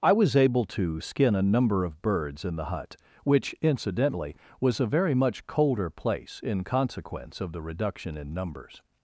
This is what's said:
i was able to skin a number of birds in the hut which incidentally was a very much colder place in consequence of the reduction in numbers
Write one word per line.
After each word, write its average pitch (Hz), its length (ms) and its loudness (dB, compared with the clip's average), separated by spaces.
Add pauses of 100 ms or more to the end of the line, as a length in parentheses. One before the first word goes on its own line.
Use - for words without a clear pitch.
i 170 100 6
was 202 220 4
able 127 300 6
to 82 340 -2
skin 120 360 2
a 95 80 2
number 104 400 4
of 80 180 -6
birds 78 420 -2
in 87 120 -4
the 78 100 -4
hut 73 320 -8 (280)
which 139 380 2
incidentally 113 720 0 (260)
was 127 200 0
a 127 60 2
very 151 280 0
much 127 320 0
colder 120 440 0
place - 520 -6
in 98 220 -2
consequence 101 760 -4
of 87 100 -6
the 82 100 -8
reduction 82 540 -6
in 73 180 -8
numbers 80 480 -8 (220)